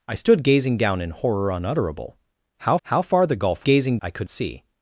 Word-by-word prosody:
I - - -6
stood 230 -1 +4
gazing 135 -3 +3
down 100 -6 0
in 85 -1 -7
horror 100 +2 -2
unutterable. 90 0 -5 0.4
How 170 - +2
how 180 - +1
far 185 0 +3
the 140 -6 -1
gulf 95 -4 -3
gazing 135 -3 +3
I - - -8
could - - -9
see. - - -4
125 Hz, 200 wpm, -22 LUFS, 100-140 Hz, 0.4 s, stood